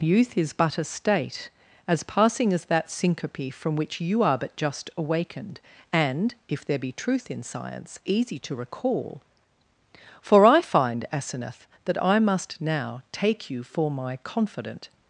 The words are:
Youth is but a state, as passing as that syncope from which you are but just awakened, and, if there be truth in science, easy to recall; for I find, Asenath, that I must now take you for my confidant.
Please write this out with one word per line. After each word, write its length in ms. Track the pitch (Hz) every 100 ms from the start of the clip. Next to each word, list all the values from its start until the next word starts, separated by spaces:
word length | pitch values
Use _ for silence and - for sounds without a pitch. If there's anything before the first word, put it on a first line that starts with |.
Youth 340 | 156 202 247 -
is 160 | 156
but 240 | - 165 -
a 60 |
state, 680 | 156 - - 196 123 - - _ _ _ -
as 160 | 165
passing 500 | - - 220 - 226
as 120 | 175
that 240 | - 165 -
syncope 600 | - 180 165 147 - 131
from 240 | - 160
which 260 | 151 151 -
you 220 | 165 220
are 140 | 185 131
but 180 | 139
just 340 | - 151 - - -
awakened, 640 | 151 165 175 - - - _ - _
and, 400 | 165 143 135 233 - -
if 160 | 143
there 140 | - 143
be 120 | 131
truth 380 | - - 262 -
in 140 | 123
science, 560 | 117 123 127 127 - -
easy 340 | - 208 247 156
to 160 | -
recall; 680 | 127 123 - 254 190 117 - _ _ _ _ _ _ _ - - -
for 240 | - 208
I 160 | 214 311
find, 440 | - 160 123 117 -
Asenath, 560 | 147 - 131 120 - - _
that 180 | - 170
I 180 | 180 214
must 420 | 214 190 - -
now 400 | 156 156 117 120 -
take 380 | - 208 220 -
you 160 | 123
for 260 | 123 - 156
my 240 | 139 127
confidant. 720 | 131 - 226 208 - 113 113 - _